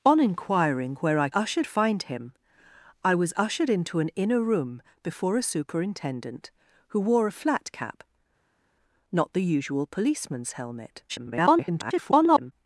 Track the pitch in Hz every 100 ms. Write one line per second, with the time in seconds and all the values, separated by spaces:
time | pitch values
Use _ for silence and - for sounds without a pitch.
0 | 269 311 247 175 - 190 156 127 127 139
1 | 165 151 139 196 214 - 302 220 220 202
2 | - 120 120 _ _ _ - - - _
3 | 190 180 175 - 214 - 302 196 165 170
4 | 156 - 202 240 226 208 127 123 _ _
5 | 175 - 185 226 240 165 147 165 185 196
6 | 139 127 117 120 - _ _ _ _ 214
7 | 202 240 214 - 302 277 - - 110 -
8 | - _ _ _ _ _ _ _ _ _
9 | _ 175 - 185 180 147 139 139 147 -
10 | 240 302 - 127 120 - 120 120 113 -
11 | _ - 120 123 180 330 - 165 - 359
12 | - 294 330 320 127 _